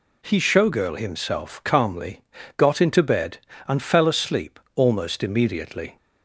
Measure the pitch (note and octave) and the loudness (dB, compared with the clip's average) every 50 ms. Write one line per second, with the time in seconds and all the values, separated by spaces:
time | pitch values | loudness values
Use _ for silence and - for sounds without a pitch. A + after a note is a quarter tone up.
0 | _ _ _ _ _ - G#3 F#3+ - - - F#3+ G#3+ A3 C#3+ A2 F#2+ F2 D2+ - | _ _ _ _ _ 0 0 0 0 4 4 4 4 4 0 -2 -4 -4 -4 -6
1 | A2+ G2 E2 - - - - D2+ D#2 D#2 - - _ - - C#3+ A#2+ G#2 F2 E2+ | -8 -8 -8 -8 -6 -6 -6 -6 -6 -10 -16 -10 _ 0 2 2 2 0 -2 -6
2 | - F2+ G#2 - _ _ _ - - - _ - D3 C#3+ D3 - F3+ D#3+ - F#3 | -10 -10 -12 -14 _ _ _ -20 -20 -16 _ 2 2 2 4 2 2 4 4 2
3 | D#3 B2+ A#2+ F2+ E2 F2+ - - _ _ - - - - C3+ C#3 - - - E3+ | 2 2 0 0 0 -6 -10 -16 _ _ -20 -16 -6 -4 -4 -4 0 2 2 4
4 | E3 D#3+ D3+ - - - D3+ G#2+ D#2+ - _ - _ _ _ - C3 B2 A2+ G2+ | 4 2 0 -2 -4 -2 -4 -4 -4 -6 _ -20 _ _ _ 2 2 4 2 0
5 | E2+ E2+ - - - G2 G2+ A#2 A#2+ A2+ F#2 E2 D#2+ - - - E2 E2 - _ | -4 -6 -6 -6 -4 -2 0 0 0 0 -2 -6 -10 -10 -10 -12 -12 -12 -14 _
6 | _ _ _ _ | _ _ _ _